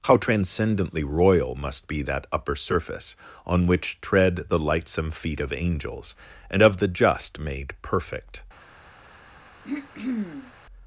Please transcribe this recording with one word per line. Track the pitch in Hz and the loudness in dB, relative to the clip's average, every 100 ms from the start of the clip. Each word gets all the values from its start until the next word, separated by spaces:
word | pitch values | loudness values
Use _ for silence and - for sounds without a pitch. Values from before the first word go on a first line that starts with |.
How | - 120 | 6 4
transcendently | - 107 92 - 110 101 87 82 | 6 2 2 2 0 0 -2 -2
royal | 71 78 92 90 64 | -2 4 6 6 2
must | 64 71 - - | -4 -6 -6 -6
be | 78 | -6
that | 69 69 - | -4 -6 -4
upper | 71 - | -6 -4
surface, | 71 - 85 - - - - - - | -6 -2 -2 -2 -10 -12 -14 -20 -16
on | - 90 87 | -2 2 4
which | 90 - - | 2 0 -8
tread | - 98 92 87 73 | 2 4 4 2 -2
the | 87 | 0
lightsome | 76 80 - - 80 | 0 -2 -2 -4 -4
feet | - 80 73 | -6 -6 -4
of | 69 | -6
angels, | 69 87 78 67 - - - - - - | -4 -2 -4 -6 -10 -14 -16 -20 -20 -6
and | 95 | 6
of | 107 92 | 6 6
the | 101 | -2
just | 87 110 - - - | 4 2 2 -6 -6
made | 76 67 69 - | -8 -6 -10 -14
perfect | - - - - - - - - - - - - - - - - - - - 285 - - 226 233 185 143 127 - - - | -4 -4 -4 -12 -12 -20 -20 -20 -20 -20 -20 -20 -20 -20 -20 -20 -20 -20 -8 -8 -8 -10 -4 -4 -4 -8 -16 -20 -20 -20